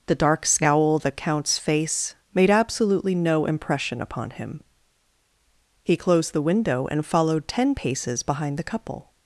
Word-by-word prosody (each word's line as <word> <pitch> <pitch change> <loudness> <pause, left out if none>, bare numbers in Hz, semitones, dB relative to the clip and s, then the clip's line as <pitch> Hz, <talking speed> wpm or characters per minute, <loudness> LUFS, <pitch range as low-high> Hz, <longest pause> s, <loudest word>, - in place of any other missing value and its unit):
The 165 - +2
dark 155 0 +2
scowl 155 +1 +4
the 140 -1 -2
count's 150 +1 -1
face 155 0 -1 0.2
made 185 +1 +5
absolutely 205 -3 +2
no 160 -3 +1
impression 150 -3 -3
upon - - -8
him. - - -12 1.2
He 175 - +2
closed 170 -2 +1
the 155 - 0
window 165 - 0
and 150 +1 -3
followed 160 -2 0
ten 265 +3 0
paces 125 - -4
behind 145 -1 -4
the 170 - -5
couple. 225 +6 -10
155 Hz, 150 wpm, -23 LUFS, 150-180 Hz, 1.2 s, made